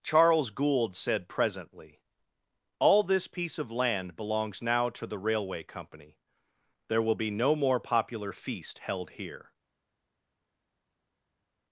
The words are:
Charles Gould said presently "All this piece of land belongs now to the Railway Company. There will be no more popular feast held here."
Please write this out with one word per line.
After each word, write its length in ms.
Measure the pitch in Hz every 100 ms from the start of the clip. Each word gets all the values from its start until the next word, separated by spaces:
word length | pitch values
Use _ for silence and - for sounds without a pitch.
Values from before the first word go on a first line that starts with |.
Charles 460 | - 156 165 160 123
Gould 460 | 104 147 135 113
said 320 | 92 - 107 90
presently 720 | - 117 92 82 90 78 _ _ _ _ _ _ _ _ _
"All 240 | 143 208
this 240 | 180 190 -
piece 320 | - 170 -
of 120 | 131
land 440 | 117 127 101 92
belongs 460 | 82 107 107 107 -
now 280 | 117 120 123
to 160 | -
the 140 | 107 101
Railway 440 | 104 110 95 87
Company. 540 | 80 87 82 76 76 _ _ _ _ _ _ _ _
There 140 | 113
will 140 | 113
be 160 | 101 110
no 240 | 104 127
more 240 | 156 135 127
popular 520 | - 117 - 113 104
feast 480 | - - 104 80 -
held 320 | - 98 90
here." 420 | - 92 69 - _ _ _ _ _ _ _ _ _ _ _ _ _ _ _ _ _ _ _ _ _ _